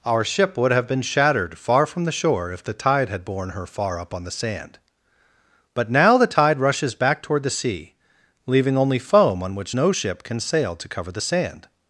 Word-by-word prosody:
Our 115 -1 +1
ship 190 - 0
would 125 +1 +2
have 125 0 +2
been 130 0 -2
shattered 130 - +1
far 130 - +3
from 170 +3 -5
the 160 - -1
shore 90 - -1
if 90 - -12
the 110 - -6
tide 135 +2 +1
had 100 -3 -7
borne 95 0 -7
her 95 -2 -10
far 95 -4 -5
up 85 - -13
on 90 -1 -8
the 90 - -11
sand. 110 -7 -7 0.9
But 120 -2 -3
now 205 - +7
the 245 -2 +5
tide 150 -4 +3
rushes 135 -2 0
back 145 +4 +1
toward 150 -2 -2
the 135 - -1
sea, 95 - -5 0.5
leaving 135 +1 +2
only 135 -1 +2
foam 125 - +4
on 95 +1 -7
which 100 +4 -7
no 170 +10 +3
ship 195 -1 -2
can 115 -1 -7
sail 145 - -1
to 85 - -13
cover 90 -1 -8
the 110 - -9
sand. 170 +11 -3
125 Hz, 215 wpm, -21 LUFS, 100-145 Hz, 0.9 s, now